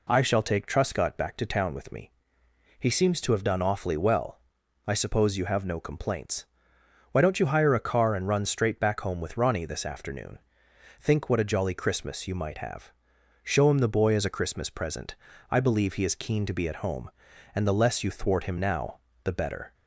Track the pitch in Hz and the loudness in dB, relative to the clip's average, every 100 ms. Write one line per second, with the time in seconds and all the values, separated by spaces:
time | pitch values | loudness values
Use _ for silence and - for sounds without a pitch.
0 | - 123 127 117 - 101 - 143 131 - | 4 2 4 2 2 -2 2 2 2 0
1 | 82 - 76 - 107 107 92 69 - 55 | -2 0 -6 -4 -4 -2 -2 -4 -10 -14
2 | 53 _ _ _ _ _ _ _ 127 - | -14 _ _ _ _ _ _ _ -2 2
3 | 185 170 - 107 101 92 92 98 90 78 | 2 2 0 0 0 0 0 0 -2 0
4 | 101 101 - - _ _ _ _ - 104 | 2 2 -2 -14 _ _ _ _ -4 -2
5 | 107 110 107 98 92 101 95 82 - 71 | 0 2 2 2 -2 -2 -2 -6 -6 -8
6 | - 85 - - - _ _ _ _ _ | -6 -6 -6 -10 -10 _ _ _ _ _
7 | _ 131 175 185 160 156 151 120 - 120 | _ 4 4 4 2 4 4 2 2 2
8 | 113 101 95 104 101 - 113 101 104 104 | 2 2 0 0 0 0 0 2 0 0
9 | 98 90 82 - 127 104 78 76 80 69 | -4 -4 -6 0 0 0 -4 -6 -6 -8
10 | 71 67 50 - _ _ _ _ - - | -10 -10 -12 -16 _ _ _ _ -20 -6
11 | - 147 - 117 104 101 95 90 - - | 2 2 4 0 2 0 0 -2 -2 -2
12 | 73 - - 90 78 - 53 50 - _ | -6 -8 -8 -6 -6 -8 -10 -10 -16 _
13 | _ _ _ _ - - 147 143 120 107 | _ _ _ _ 0 4 6 4 2 4
14 | 110 107 101 - 90 - 73 - 80 - | 4 4 0 -2 -4 -4 -8 -6 -6 -6
15 | - - - - _ 127 127 107 98 - | -10 -16 -20 -20 _ 0 2 2 0 0
16 | 92 - - 107 101 90 82 - 98 67 | -2 -2 -4 -2 -2 -2 -4 -4 -6 -6
17 | 58 _ _ - - - 104 101 117 - | -10 _ _ -20 -8 -2 2 4 2 2
18 | 101 - 104 92 - 90 95 82 57 - | -4 -2 0 0 0 -2 -2 -2 -6 -12
19 | _ _ - 87 78 50 - _ | _ _ -6 -4 -6 -6 -14 _